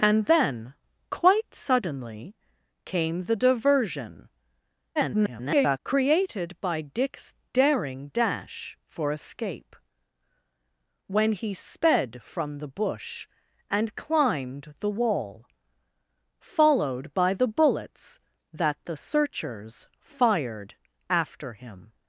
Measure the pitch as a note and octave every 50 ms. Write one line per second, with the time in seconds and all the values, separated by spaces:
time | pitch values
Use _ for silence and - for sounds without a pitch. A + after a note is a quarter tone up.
0 | G#3+ G#3 G#3+ A3 G#3 - D#4+ E4 A#3 D#3 B2 A2+ A2 B2+ - _ _ _ _ _
1 | _ _ - - - F4+ G4+ G#4+ - _ - - - - B3+ B3 - E3+ C#3 C3+
2 | B2 A#2 A2 G#2+ A#2+ F#3 - _ _ _ _ _ _ _ _ _ _ - - F3
3 | D#3+ D#3+ E3 F3+ F3+ F#3 A3+ G3 B3 B3+ C4 A#3 A3+ C#4+ C#4+ C4+ A#3+ E3+ - D3
4 | A#2+ G2 E2 E2+ - - _ _ _ _ _ _ _ _ _ _ _ _ _ D#4+
5 | - - B2+ G#3+ G#3+ - - - B2 C3 - C#4+ C4+ B3 C3+ - _ - C#4 C#4
6 | B3+ C#4 D4+ F4+ G4 - - G3+ F3 E3+ E3+ _ - F3+ E3 D#3 D#3 C#3+ _ A3+
7 | C4 C4+ - - - - - _ _ _ - B3+ C4+ D4 D4+ A#3+ D#3+ C3+ C3 C3
8 | C#3 C#3+ _ A#3 A#3+ G3+ C#3 G2+ E2+ - - - - - - _ _ _ _ -
9 | D#3 C#3+ D3+ D3+ - - - - A#3 G3+ C#3+ F2 _ _ - _ _ _ _ _
10 | _ _ _ _ _ _ _ _ _ _ _ _ _ _ _ _ _ _ _ _
11 | _ - F#3 G#3 G#3+ A3 G#3+ - - G#3 G3 - - - - - - E4 D4 G3+
12 | C#3 A#2 A2 B2 - - - F3+ D3+ D3 D3 C#3+ D3+ C#3 - - G#3+ F3+ A#2 G#2+
13 | - - - - - _ _ _ _ _ _ _ _ _ G3+ G#3 A3+ G#3 _ -
14 | - - D#4+ D#4 C#4+ A#3+ F3 C#3+ C3 B2+ C3 C#3+ - D3+ D3 _ - G#3 G3+ G#3
15 | A#3+ A#3 G3 C#3+ A2 G2+ G2+ - - _ _ _ _ _ _ _ _ _ _ _
16 | _ _ _ _ _ _ _ _ - - - - D4+ D#4 D4 A3 D#3 C3+ B2+ B2
17 | C#3+ D3+ _ F#3+ F3+ F3+ G3 F#3 B3+ A3+ G#3+ - D#4 C#4+ F#3 A#2+ G#2 - _ -
18 | - - - - _ _ _ _ _ _ - D3+ F3 D3+ D3 _ _ - D#3+ -
19 | - - - D4+ D4 C#4 - - - C3+ A#2 G#2 G#2+ A2 - - - _ _ _
20 | _ - - - B3 A3+ G#3 E3+ C#3 A#2+ A2 G#2+ G2+ G#2 - _ _ _ _ _
21 | _ _ F#3 E3+ D#3 - - _ - B2+ A2 - B2+ A#2+ G2+ F#2 F#2+ A2+ _ _
22 | _